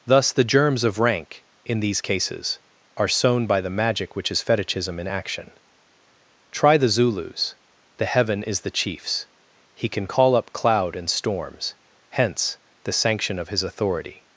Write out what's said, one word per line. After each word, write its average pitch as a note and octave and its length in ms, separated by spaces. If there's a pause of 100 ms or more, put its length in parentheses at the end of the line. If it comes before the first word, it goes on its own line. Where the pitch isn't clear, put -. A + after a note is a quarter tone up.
Thus C3 280
the C3+ 100
germs C3+ 400
of G#2+ 160
rank, G#2+ 460 (180)
in A2+ 160
these G2+ 220
cases, - 580 (380)
are G#2 100
sown B2 400
by G2+ 140
the F#2 80
magic G2+ 460
which - 160
is F#2 100
fetichism F#2 580
in F2 80
action. F#2+ 460 (1000)
Try D3+ 260
the C3 100
Zulus: G#2+ 680 (420)
"The G#2+ 80
heaven G#2+ 380
is G2+ 180
the F#2+ 80
chief's"; - 580 (460)
he - 140
can G2 200
call C3 300
up - 160
cloud F#2+ 440
and F2 140
storms, - 680 (340)
hence - 480 (260)
the G2+ 80
sanction G#2+ 460
of E2+ 120
his G2+ 140
authority. F2+ 600 (140)